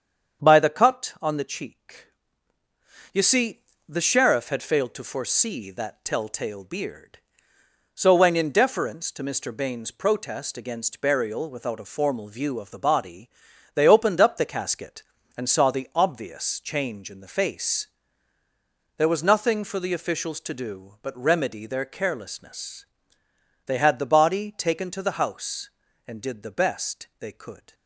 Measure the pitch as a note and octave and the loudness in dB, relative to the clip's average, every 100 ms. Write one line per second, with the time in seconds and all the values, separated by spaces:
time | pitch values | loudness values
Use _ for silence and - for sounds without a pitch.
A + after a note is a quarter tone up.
0 | _ _ _ _ D3 D#3 D3+ - B3 B3+ | _ _ _ _ 8 8 8 4 4 4
1 | - - D#3 D3+ C3+ - A#2+ _ _ - | -14 -6 -4 -4 -6 -8 -12 _ _ -20
2 | - _ _ _ _ _ _ _ _ - | -20 _ _ _ _ _ _ _ _ -20
3 | - F#3+ F#3+ B3+ A3+ - _ _ - D#3 | -4 0 2 2 0 -6 _ _ -8 -2
4 | - B3 B3+ B2+ - C#3 - D3+ B2 - | 2 4 4 2 0 -6 0 0 0 -6
5 | B2 C3+ A#2+ - A3+ D#3 F#2+ F#2 A2 _ | -8 -6 -2 -2 -2 -4 -10 -8 -8 _
6 | - C3 G#2+ - A#2 G2+ F#2+ G3 D3+ D2+ | -6 -4 -4 -6 -6 -8 -10 -8 -8 -10
7 | D#2 - _ _ _ _ _ _ _ - | -20 -20 _ _ _ _ _ _ _ 2
8 | F#3+ F3+ F3+ E3+ D#3 C3+ B3+ - B2 D#3 | 6 8 6 4 2 4 2 2 -4 -6
9 | - - C#3 C3 B2+ A2 C3+ A#2+ A2 _ | -12 -8 -6 -6 -8 -6 -6 -6 -10 _
10 | G3+ A3 - A2+ D3 - A#2 A#2 A2+ - | 0 0 -4 -8 -8 -10 -8 -6 -8 -2
11 | C#3 C#3 A2 A2 D#3 B2 B2+ A2 G#2 - | 0 2 0 -4 -6 -6 -6 -8 -10 0
12 | D3 B2 G#2 G#2+ C#3+ A#2 G2+ G2+ C#3 D3 | 0 0 -8 -6 -4 -4 -10 -2 2 2
13 | G2 F2 A#2 _ _ - _ - D3+ G#3+ | 0 -16 -20 _ _ -20 _ 4 8 8
14 | A3 E3+ F#3 - D#3 B2 G2 - - - | 6 4 4 4 -4 -4 -6 -8 -10 -16
15 | _ _ _ - B2 - C3+ C3+ C3 E3 | _ _ _ -8 -2 2 2 2 -4 2
16 | F#3 C3 F#2+ D2 - - - D3 C3 G2+ | 2 0 -12 -8 -8 -8 -6 -4 -4 -8
17 | F#2+ G2 F#2+ - F#3 F2+ - - - _ | -14 -16 -8 -2 -2 -4 -6 -6 -8 _
18 | _ _ _ _ _ _ _ _ _ - | _ _ _ _ _ _ _ _ _ -2
19 | D#3+ D#3+ E3+ G#3 A#3+ G#3+ G#3 G3 F3+ F3 | 0 2 4 4 4 -2 -4 -6 -4 -4
20 | - D#3+ D#3+ D3+ - B2+ A#2+ F#2+ F#2+ G#2 | -4 -4 -6 -8 -10 -8 -8 -8 -14 -10
21 | - B2 C3 E3+ C3 G#2+ A2 C3 C3+ - | -10 -2 2 2 0 -6 -8 -6 -6 -4
22 | F#3+ C#3 F#2+ - - - - - _ _ | -4 -4 -10 -16 -16 -14 -14 -16 _ _
23 | _ _ _ _ _ _ - B2+ D3+ B2+ | _ _ _ _ _ _ -6 2 2 2
24 | C3 D#3 D#3+ G3 G#3 - E3+ E3 F#3 F#3+ | 2 4 4 2 -6 -4 -4 -2 -6 -4
25 | F#3 E3+ B2+ - - - - _ _ _ | -6 -2 -4 -4 -12 -12 -14 _ _ _
26 | - A2 B2+ A2 G#2 G2 F3+ - - - | -14 -8 -8 -8 -10 -2 -2 -2 -10 -10
27 | - _ A2 - - E2+ _ _ | -18 _ -14 -12 -16 -16 _ _